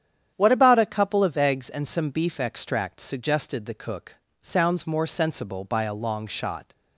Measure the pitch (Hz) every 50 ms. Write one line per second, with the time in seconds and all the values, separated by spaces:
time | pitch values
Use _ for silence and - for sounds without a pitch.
0 | _ _ _ _ _ _ _ - 196 220 247 226 269 254 247 226 214 - - -
1 | 202 196 - 202 202 175 135 151 143 139 139 135 127 - - 143 147 - - 175
2 | 156 147 135 156 165 175 - - 131 117 - - - - 131 113 98 90 _ -
3 | - - 143 127 120 156 147 151 - - - 120 107 117 110 _ - - 104 87
4 | _ - - _ _ _ _ _ _ - - 185 170 170 180 170 - 160 156 156
5 | 160 156 - - 165 160 - - 120 98 95 95 98 - 117 110 110 107 104 107
6 | 113 113 107 107 110 101 - - - 98 87 78 76 _ _ _ _ _ _